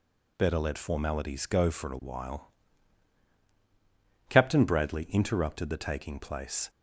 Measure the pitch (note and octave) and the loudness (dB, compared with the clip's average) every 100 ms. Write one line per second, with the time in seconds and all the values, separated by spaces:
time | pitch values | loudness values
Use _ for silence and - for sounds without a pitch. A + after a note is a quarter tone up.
0 | _ _ _ - F2+ E2 D#2 D2 - D#2 | _ _ _ 0 2 2 -2 -4 -4 -2
1 | D#2 D2+ D2 C2+ - F#2+ F2 - C#2+ C2 | 0 -2 -4 -8 -2 2 2 0 -8 -10
2 | C2 B1+ B1+ C#2+ - _ _ _ _ _ | -10 -10 -8 -10 -14 _ _ _ _ _
3 | _ _ _ _ _ _ _ _ _ _ | _ _ _ _ _ _ _ _ _ _
4 | _ _ _ C3 C3 D3+ F#2 D#2 D2+ D#2+ | _ _ _ 6 6 4 4 4 2 -2
5 | D#2+ G2+ G2+ G2+ D2+ - D#2 D2+ - C#2+ | 0 0 0 0 -2 -4 -6 -6 -4 -6
6 | - C#2+ - C#2 C2+ - - _ | -6 -10 -10 -10 -8 -8 -8 _